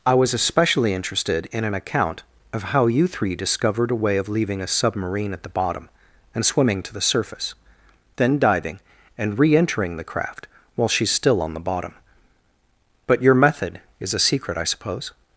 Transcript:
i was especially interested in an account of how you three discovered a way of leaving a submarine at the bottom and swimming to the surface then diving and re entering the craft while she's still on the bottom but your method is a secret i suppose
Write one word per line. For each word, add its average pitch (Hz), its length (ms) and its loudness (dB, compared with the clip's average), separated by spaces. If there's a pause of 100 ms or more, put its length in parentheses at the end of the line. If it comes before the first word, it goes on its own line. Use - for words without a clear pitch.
i 127 120 4
was 127 180 4
especially 120 600 2
interested 92 560 -4
in 113 120 -4
an 104 120 -2
account 95 480 -2 (300)
of 110 100 -6
how 131 240 2
you 127 180 4
three 101 300 -2
discovered 107 560 -2
a 127 40 0
way 107 220 2
of 98 100 -2
leaving 104 320 -2
a 92 80 -6
submarine 101 640 -2
at 90 120 -10
the - 60 -12
bottom 92 400 -2 (440)
and 117 100 -2
swimming 113 380 2
to - 120 -14
the 101 120 -6
surface - 480 -4 (600)
then 131 240 2
diving 95 400 0 (380)
and 107 200 -4
re 151 200 6
entering 101 400 0
the 82 100 -10
craft - 400 -8 (280)
while 113 120 2
she's - 220 0
still 113 320 2
on 80 120 -4
the 80 60 -8
bottom 90 360 -6 (1120)
but 127 160 4
your 131 100 8
method 127 460 2 (200)
is 98 140 -6
a 110 60 -2
secret - 360 0
i 85 100 -4
suppose - 480 -6 (240)